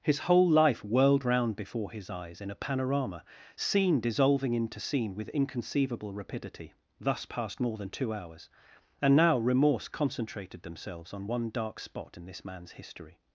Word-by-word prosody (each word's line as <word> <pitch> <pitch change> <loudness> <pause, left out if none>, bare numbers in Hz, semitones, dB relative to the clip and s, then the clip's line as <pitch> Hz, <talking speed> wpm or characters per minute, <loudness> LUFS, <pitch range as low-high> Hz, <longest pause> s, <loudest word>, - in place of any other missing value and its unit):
His 150 -1 +2
whole 180 0 +5
life 155 -6 +5
whirled 135 +6 +4
round 125 -3 +1
before 105 +1 -6
his 105 -5 -11
eyes 85 0 -9
in 100 - -7
a 100 - -8
panorama, 130 - -2 0.3
scene 190 -7 +3
dissolving 135 +2 +2
into 115 -1 -3
scene 115 -9 -2
with 110 +3 -8
inconceivable 130 -5 -2
rapidity; 100 0 -10 0.3
thus - - -2
passed - - -6
more 120 -3 -1
than 100 -2 -8
two 125 -1 -3
hours; 85 -6 -10 0.5
and 140 -1 +6
now 165 -1 +6
remorse 125 +2 +3
concentrated 110 - -5
themselves 85 +2 -11
on 100 +1 -8
one 120 0 -2
dark 110 -1 -5
spot - - -11
in 85 - -14
this 95 0 -12
man's 95 -2 -11
history. - - -15
115 Hz, 165 wpm, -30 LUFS, 100-140 Hz, 0.5 s, and